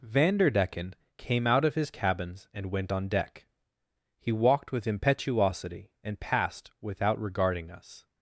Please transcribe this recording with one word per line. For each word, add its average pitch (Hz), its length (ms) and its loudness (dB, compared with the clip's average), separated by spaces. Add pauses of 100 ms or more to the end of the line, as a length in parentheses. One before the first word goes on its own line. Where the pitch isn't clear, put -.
Vanderdecken 120 920 2 (240)
came 120 280 -2
out 123 180 4
of 156 120 0
his 156 160 -2
cabins 90 600 -2
and 98 180 -6
went 95 220 -2
on 95 160 -2
deck. - 380 -2 (720)
He - 140 -4
walked 117 400 2
with 123 140 -4
impetuosity 101 1040 -2 (120)
and 107 160 -8
passed - 520 -4 (100)
without 104 380 -2
regarding 92 500 -2
us. - 360 -20 (160)